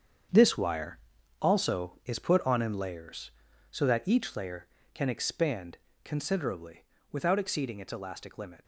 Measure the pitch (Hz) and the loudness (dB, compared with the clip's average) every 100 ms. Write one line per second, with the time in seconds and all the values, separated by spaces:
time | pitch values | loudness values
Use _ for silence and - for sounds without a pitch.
0 | _ _ _ 180 240 - 90 80 78 - | _ _ _ 8 8 6 -2 -2 -6 -12
1 | - _ _ _ 160 202 - 95 90 - | -20 _ _ _ 2 2 2 -2 -4 -10
2 | - 117 - 180 135 120 113 101 95 85 | -8 -6 2 2 4 2 0 -2 -4 -8
3 | 82 - - _ _ _ _ - 135 117 | -12 -14 -16 _ _ _ _ 0 2 2
4 | - 240 - - 92 90 - _ _ - | 4 2 2 -6 -6 -8 -12 _ _ -2
5 | 139 120 - - 160 107 87 - _ _ | -2 0 -6 0 0 0 -8 -16 _ _
6 | - 151 - 196 139 90 82 82 _ _ | -6 -6 -2 -2 -2 -6 -12 -18 _ _
7 | _ 147 170 196 196 - 127 101 95 110 | _ -4 0 0 0 -4 -4 -6 -10 -8
8 | 95 90 98 - 98 87 | -8 -10 -14 -12 -12 -12